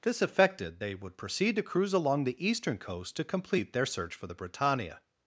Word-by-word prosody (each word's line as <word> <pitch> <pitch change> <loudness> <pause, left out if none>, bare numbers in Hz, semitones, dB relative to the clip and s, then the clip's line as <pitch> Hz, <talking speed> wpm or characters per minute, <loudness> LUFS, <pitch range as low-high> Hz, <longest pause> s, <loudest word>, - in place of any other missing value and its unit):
This 235 -2 +1
effected, 190 - +3
they 100 -2 -5
would 95 -1 -14
proceed 195 - 0
to 210 - +2
cruise 190 +2 0
along 145 -6 +3
the 130 +8 -2
eastern 225 - +1
coast 90 -2 -9
to 160 - -2
complete 190 0 -1
their 125 +1 +2
search 90 -10 -4
for 100 - -12
the 85 -1 -11
BRITANNIA. 115 - -1
140 Hz, 205 wpm, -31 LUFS, -, -, effected